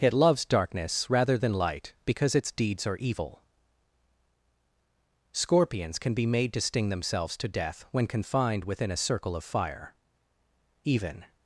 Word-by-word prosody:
It 130 -3 +6
loves 150 +1 +6
darkness 85 +8 0
rather 125 +1 +5
than 115 -2 +1
light, 85 -6 -2
because 140 -2 +1
its 145 - +2
deeds 105 -2 -2
are 95 - -2
evil. 120 -3 -5 1.9
Scorpions 110 - +2
can 125 -4 -1
be 120 - +1
made 120 0 +1
to - - -2
sting 110 -5 +1
themselves 90 -3 -2
to - - -3
death - - -5
when 125 -3 +1
confined 110 -2 0
within 100 +2 -3
a 90 - -4
circle - - -1
of - - -7
fire. - - -4 0.9
Even 115 - -1
115 Hz, 145 wpm, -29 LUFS, 95-130 Hz, 1.9 s, It